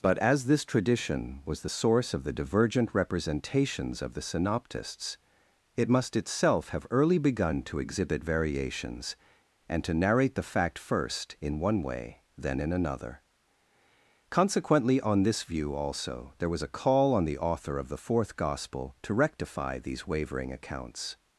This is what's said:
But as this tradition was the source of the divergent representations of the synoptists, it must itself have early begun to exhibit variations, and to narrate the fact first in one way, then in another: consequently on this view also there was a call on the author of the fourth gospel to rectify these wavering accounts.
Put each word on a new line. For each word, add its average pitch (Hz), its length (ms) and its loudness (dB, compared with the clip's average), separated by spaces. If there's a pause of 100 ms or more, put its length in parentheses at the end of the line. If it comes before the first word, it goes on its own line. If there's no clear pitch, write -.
But 92 160 4
as 127 280 4
this 143 200 4
tradition 71 800 0
was 78 160 -4
the - 80 -4
source 117 460 2
of 71 100 -2
the 69 100 -2
divergent 104 640 2
representations 82 1040 0
of 64 120 -6
the - 80 -8
synoptists, - 960 -4 (580)
it 117 140 2
must 127 260 2
itself 117 540 2
have - 200 -4
early 156 300 4
begun 101 440 2
to - 160 -6
exhibit 73 440 -2
variations, 69 920 -2 (520)
and 82 160 -2
to 85 100 0
narrate 110 420 2
the 90 60 0
fact - 360 0
first - 600 -4
in 76 200 -4
one 101 220 2
way, 62 400 -8 (140)
then 67 240 -4
in 80 140 0
another: 71 480 -4 (1040)
consequently 151 720 4
on 104 220 4
this 107 220 2
view 76 300 -2
also 69 680 -6
there 85 100 0
was 82 120 -2
a 71 60 -6
call 135 460 2
on 95 100 4
the 73 140 0
author 80 400 -2
of 67 100 -6
the 69 100 -8
fourth 117 380 -2
gospel 69 680 -6
to 107 140 -4
rectify 69 640 -2
these 64 300 -8
wavering 67 440 -4
accounts. - 640 -10 (220)